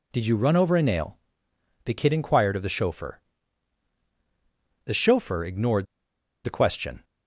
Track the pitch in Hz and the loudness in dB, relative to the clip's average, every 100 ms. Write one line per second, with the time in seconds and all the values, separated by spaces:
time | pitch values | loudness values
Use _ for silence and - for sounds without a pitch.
0 | _ 127 113 110 131 170 180 175 143 87 | _ -4 0 2 2 2 2 2 2 0
1 | - - _ _ _ _ _ _ - - | -4 -10 _ _ _ _ _ _ -8 0
2 | 147 156 147 135 101 98 95 - 95 - | 0 0 2 2 2 -2 -6 -2 -4 -4
3 | 67 - _ _ _ _ _ _ _ _ | -12 -14 _ _ _ _ _ _ _ _
4 | _ _ _ _ _ _ _ _ - 110 | _ _ _ _ _ _ _ _ -6 0
5 | - 254 - 85 85 92 120 104 95 _ | 2 2 0 -6 -4 -2 0 0 -2 _
6 | _ _ _ _ 95 - 104 - - 62 | _ _ _ _ -10 0 0 0 -8 -12
7 | _ _ | _ _